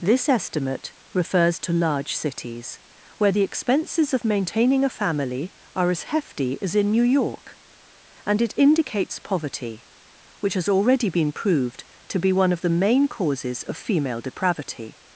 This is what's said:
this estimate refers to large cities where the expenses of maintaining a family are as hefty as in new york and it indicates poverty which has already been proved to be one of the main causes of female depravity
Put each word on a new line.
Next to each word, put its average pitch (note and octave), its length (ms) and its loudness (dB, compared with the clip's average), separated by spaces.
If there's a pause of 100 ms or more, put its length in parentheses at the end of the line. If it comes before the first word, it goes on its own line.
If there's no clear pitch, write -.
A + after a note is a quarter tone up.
this A3 240 2
estimate C#3 640 -2 (200)
refers F3 460 2
to - 120 -4
large D#3+ 440 0
cities A#2+ 640 -8 (400)
where G3+ 120 4
the G3+ 120 2
expenses C#4+ 720 0
of B3 100 -2
maintaining A3+ 580 2
a C4+ 60 0
family D3 640 -2 (220)
are F3+ 160 2
as - 180 -4
hefty C#3+ 500 -2
as F#3 160 -4
in G3+ 140 2
new A3 140 2
york A#3+ 560 -2 (680)
and G#3 160 2
it A#3 160 0
indicates C#4+ 600 2
poverty C3+ 680 -6 (540)
which G3 160 -2
has F3+ 120 -2
already G3+ 440 2
been D#3 200 2
proved C#3+ 540 0 (220)
to F#3+ 120 -4
be F#3+ 140 2
one F#3 180 4
of E3+ 100 -2
the F3 80 0
main G#3 380 2
causes C#3 560 -4
of D#3 140 -8
female C3+ 440 -2
depravity C3+ 760 -4 (180)